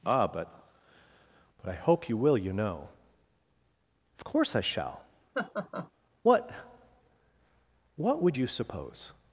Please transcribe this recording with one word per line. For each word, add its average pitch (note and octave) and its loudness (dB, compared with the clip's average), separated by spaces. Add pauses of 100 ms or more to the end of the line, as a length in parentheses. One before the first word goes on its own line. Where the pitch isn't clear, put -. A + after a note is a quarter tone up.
"Ah A#2 4
but E2 -6 (1160)
but F#2+ -6
I F2+ -6
hope E3+ 2
you A2+ 0
will C3 4
you F#2+ -4
know." F#2+ -4 (1300)
"Of - -18
course - 0
I G#2+ 4
shall! - -4 (1200)
What A#3+ 4 (1400)
What B3 0
would E3+ 4
you B2+ 2
suppose?" - -8 (200)